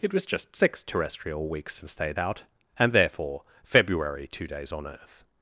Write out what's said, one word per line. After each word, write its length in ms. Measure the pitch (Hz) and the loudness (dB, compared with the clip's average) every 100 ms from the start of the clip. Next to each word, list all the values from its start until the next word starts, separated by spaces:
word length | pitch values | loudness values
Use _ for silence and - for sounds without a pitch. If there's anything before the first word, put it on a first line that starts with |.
It 120 | 202 | 0
was 120 | 190 | 0
just 300 | - 85 - | 0 -4 -4
six 280 | - 185 - | 2 2 2
terrestrial 640 | - 98 76 - - 76 78 | -4 -2 -2 -6 -6 -4 -4
weeks 280 | 76 - | -6 -8
since 180 | - 78 | -12 -10
they 140 | - 78 | -6 -4
had 120 | 76 | -2
out, 240 | 90 - - _ _ - | -4 -6 -12 _ _ 2
and 140 | 120 | 6
therefore 500 | 117 85 - 71 69 - - | 6 4 2 -6 -6 -12 -20
February 640 | - 127 98 87 73 71 69 | 4 6 6 0 0 -6 -10
two 200 | - 78 | -10 -8
days 240 | 73 71 | -8 -8
on 140 | 78 71 | -8 -10
earth. 380 | 69 - - - _ | -14 -20 -20 -20 _